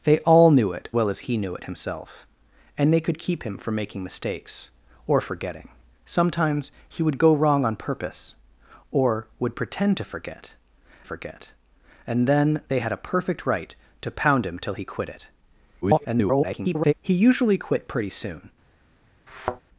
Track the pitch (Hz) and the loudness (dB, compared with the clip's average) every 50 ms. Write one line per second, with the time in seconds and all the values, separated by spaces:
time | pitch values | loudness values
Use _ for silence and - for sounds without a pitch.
0 | _ 151 151 156 - 165 165 165 165 165 151 131 110 92 87 - - - - 117 | _ 4 2 4 4 6 6 8 8 8 8 6 4 4 -2 -6 -10 -2 0 2
1 | 113 101 98 - - - 120 110 98 92 87 - - - 92 - - 98 87 78 | 2 2 0 -4 -4 -4 -2 -2 -2 -4 -6 -8 -8 -8 -8 -6 -6 -6 -8 -8
2 | - - - - - _ _ _ _ _ _ _ - _ _ - 147 156 160 165 | -10 -16 -18 -20 -20 _ _ _ _ _ _ _ -20 _ _ 0 2 4 4 2
3 | 160 - 156 - - - 175 160 - 113 98 98 - 113 107 107 104 101 - 101 | 2 -2 -4 -2 -4 -4 -4 -4 -6 -10 -10 -6 -6 -4 -4 -4 -4 -6 -8 -8
4 | 95 90 - - - 113 92 82 - - - - - - _ _ _ _ - - | -8 -8 -8 -6 -4 -4 -4 -6 -8 -14 -14 -14 -16 -18 _ _ _ _ -20 -16
5 | - - 147 131 - - 95 85 - 92 82 80 - - - - _ _ _ _ | -2 0 0 0 0 -2 -8 -6 -6 -8 -8 -10 -16 -20 -20 -20 _ _ _ _
6 | _ - - 175 175 175 - 165 160 156 147 147 143 - _ - - _ - - | _ -4 0 0 0 2 2 0 0 0 0 -2 -4 -8 _ -20 -20 _ -6 -2
7 | 160 156 139 123 160 160 156 139 156 151 143 143 135 113 110 - - - 135 - | -2 -2 0 4 4 4 6 6 4 2 2 2 2 0 -2 -4 -6 -8 -6 -6
8 | 95 80 - - - - - _ - _ _ _ - - - - _ _ - 143 | -6 -8 -8 -8 -10 -10 -12 _ -20 _ _ _ -20 -20 -20 -20 _ _ 0 2
9 | 131 123 113 110 113 _ - _ 123 117 - - 120 - - - 202 202 196 - | 2 2 0 -2 -6 _ -8 _ -4 -4 -2 -4 -6 -6 -2 -2 0 0 2 0
10 | - - - 82 - 85 82 - - - - _ _ _ _ _ _ _ - _ | -2 -8 -8 -10 -10 -12 -14 -14 -20 -20 -20 _ _ _ _ _ _ _ -20 _
11 | - - 82 80 - 80 - - - - _ _ _ _ _ _ _ _ - - | -12 -12 -12 -10 -10 -14 -14 -16 -20 -20 _ _ _ _ _ _ _ _ -20 -18
12 | - - 120 120 123 123 143 147 147 151 151 151 - - 135 127 117 113 104 - | -8 -4 0 0 2 4 4 4 4 2 2 0 -2 -2 -4 -2 -2 -2 -6 -6
13 | - - - 180 180 - 170 - - 135 110 90 80 - - _ _ _ _ _ | -6 -4 -2 -2 -2 -2 -6 -4 -2 -2 -2 -2 -4 -10 -18 _ _ _ _ _
14 | - 120 - - - 151 139 131 101 90 85 87 - - 95 98 95 - - - | -10 -10 -8 0 2 2 4 4 0 -2 -6 -6 -6 -6 -6 -6 -10 -8 -6 -8
15 | 98 - - - - - _ _ _ _ _ _ _ _ _ _ - 95 156 160 | -8 -8 -10 -16 -20 -20 _ _ _ _ _ _ _ _ _ _ 2 2 2 2
16 | - 127 117 120 - - 131 139 151 92 104 - 98 180 165 156 156 147 147 _ | 2 0 2 2 2 4 2 2 0 -2 -4 -4 -4 -4 -2 2 2 2 0 _
17 | _ - 185 175 208 247 247 - 254 220 196 180 - - 143 120 - - - 131 | _ 0 2 4 6 4 4 4 2 2 2 0 0 -2 -2 -2 -2 -4 -4 -4
18 | 107 98 - - - 101 82 80 - - _ _ _ _ _ _ _ _ _ _ | -4 -4 -6 -6 -6 -8 -10 -12 -16 -20 _ _ _ _ _ _ _ _ _ _
19 | _ _ _ _ _ - - - - - - - _ _ _ | _ _ _ _ _ -20 -20 -8 -8 -8 -8 -8 _ _ _